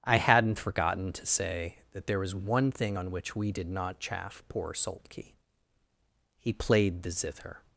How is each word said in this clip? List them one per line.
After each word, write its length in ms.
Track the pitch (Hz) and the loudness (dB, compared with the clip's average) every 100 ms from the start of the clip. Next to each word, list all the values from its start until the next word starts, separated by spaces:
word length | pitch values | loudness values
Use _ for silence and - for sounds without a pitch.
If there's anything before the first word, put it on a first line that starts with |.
I 140 | - 117 | 4 4
hadn't 420 | - 117 110 104 | 8 6 6 0
forgotten 540 | - 95 82 - 95 | -2 0 0 0 -4
to 140 | - - | -6 -2
say 520 | - 87 87 85 - _ | -2 0 -4 -6 -10 _
that 140 | 98 90 | -8 -2
there 140 | 101 | -2
was 140 | 95 | -2
one 380 | 95 95 123 135 | -4 0 2 2
thing 240 | - 110 | 0 -2
on 160 | 98 92 | -2 -4
which 260 | 90 - 107 | -6 -6 -2
we 160 | 104 | -2
did 160 | 98 85 | -2 -4
not 300 | 95 92 92 | -2 -4 -6
chaff 460 | - 92 90 - - | -8 -6 -8 -14 -8
poor 260 | - - | -6 -4
Soltke. 600 | - - - - - - _ _ _ _ _ _ _ _ _ _ _ | -6 -6 -8 -14 -16 -16 _ _ _ _ _ _ _ _ _ _ _
He 160 | 120 | -4
played 480 | 107 - 110 101 87 | -2 4 6 6 0
the 80 | 87 | -6
zither. 480 | 85 78 - 87 85 _ | -4 -6 -8 -14 -16 _